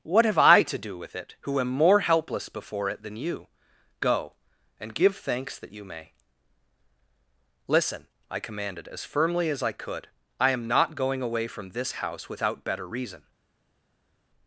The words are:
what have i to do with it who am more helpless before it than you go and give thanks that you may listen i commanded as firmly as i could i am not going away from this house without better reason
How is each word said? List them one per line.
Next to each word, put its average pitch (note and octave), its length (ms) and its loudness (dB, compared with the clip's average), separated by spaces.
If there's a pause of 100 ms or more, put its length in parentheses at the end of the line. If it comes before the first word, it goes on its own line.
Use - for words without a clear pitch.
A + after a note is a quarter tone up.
what G3+ 220 4
have G3+ 120 2
i E3 260 8
to - 140 -4
do G2+ 200 -8
with E2+ 180 -10
it - 260 -10
who C#3 180 0
am B2 80 0
more D#3 320 6
helpless D#3+ 500 0
before G2+ 400 -4
it G2 140 -6
than G#2+ 140 -8
you B2+ 320 -6 (500)
go G#2+ 340 0 (460)
and A2+ 160 -10
give F#3 200 4
thanks C3 440 -6
that - 120 -14
you G#2 140 -12
may E2 280 -14 (1500)
listen C#3 400 0 (200)
i G2+ 120 -6
commanded G2+ 480 -8
as - 180 -12
firmly E3+ 460 0
as C3 100 -4
i A2+ 120 0
could - 340 -8 (320)
i C3 100 4
am B2 180 -2
not C#3 280 2
going C3 260 0
away A#2 240 -2
from F#2+ 280 -10
this B2 180 -4 (100)
house E2+ 260 -6
without A2 360 -4
better F#2+ 260 -4
reason G2+ 380 -8 (1200)